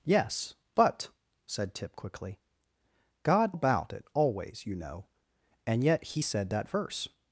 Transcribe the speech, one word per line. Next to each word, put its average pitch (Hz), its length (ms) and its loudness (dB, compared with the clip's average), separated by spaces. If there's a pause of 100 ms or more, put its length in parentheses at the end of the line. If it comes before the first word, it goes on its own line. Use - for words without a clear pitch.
"Yes, 156 520 0 (200)
but," - 340 4 (360)
said - 280 -6
Tip - 220 -10
quickly, 95 440 -10 (840)
"God 196 320 4
about 131 420 0
it - 200 -12
always, 107 520 0
you 98 100 -4
know; 80 320 -8 (600)
and 117 180 2
yet 156 200 4
He - 180 -4
said 101 300 -2
that 104 180 -2
verse." - 400 -6 (240)